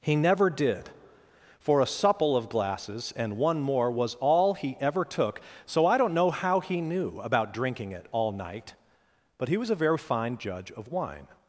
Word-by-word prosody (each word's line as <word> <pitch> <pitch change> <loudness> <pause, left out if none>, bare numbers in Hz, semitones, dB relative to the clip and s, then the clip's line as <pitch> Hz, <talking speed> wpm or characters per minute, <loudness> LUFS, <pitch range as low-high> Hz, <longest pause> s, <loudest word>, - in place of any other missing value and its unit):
He 150 - +2
never 190 +5 +5
did, 150 -4 -1 0.7
for 145 -1 +3
a 130 - +4
supple 180 -8 +3
of 120 -2 -1
glasses 105 +2 -4
and 110 -3 -4
one 155 +3 +1
more 130 -3 +1
was 120 -1 -2
all 160 +10 +4
he 140 -8 -6
ever 145 +7 0
took, 170 -13 -2 0.2
so 160 0 +3
I 180 - +5
don't 250 -9 +3
know 175 +2 +4
how 185 +2 +1
he 185 -1 -3
knew 175 +3 -3
about 110 -1 0
drinking 120 -3 -4
it 90 -1 -13
all 115 -1 0
night, 100 +3 -11 0.6
but 130 - -4
he 180 - +2
was 235 +2 -4
a 220 - +3
very 160 -2 +2
fine 115 -3 -3
judge 95 -5 -9
of - - -14
wine. - - -6
140 Hz, 195 wpm, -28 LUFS, 115-175 Hz, 0.7 s, never